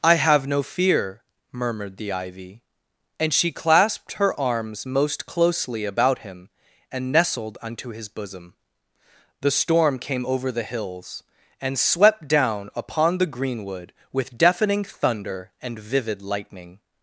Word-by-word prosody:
"I 170 +1 +8
have 150 -3 +4
no 140 0 0
fear," 125 - 0 0.3
murmured 110 -6 -5
the 105 -2 -6
ivy; 95 +3 -8 0.6
and 160 0 +1
she 170 +3 +4
clasped 165 +8 +3
her 200 -1 +1
arms 115 -5 -2
most 135 +3 -1
closely 170 -11 0
about 120 +6 +2
him 95 -3 -14 0.4
and 130 0 -4
nestled 130 -9 +2
unto 115 +2 -8
his 110 -2 -9
bosom. 95 -5 -11 0.9
The 140 - +2
storm 155 -1 +3
came 125 0 -3
over 130 0 -2
the 115 0 -2
hills 95 -6 -8 0.4
and 135 0 -3
swept 205 - +5
down 115 -9 +2
upon 165 +3 +1
the 185 0 +2
greenwood 115 - -6 0.2
with 130 -2 -3
deafening 200 - +4
thunder 95 - -3
and 120 -2 -7
vivid 110 -1 -2
lightning. 100 -2 -8
125 Hz, 135 wpm, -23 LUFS, 105-150 Hz, 0.9 s, I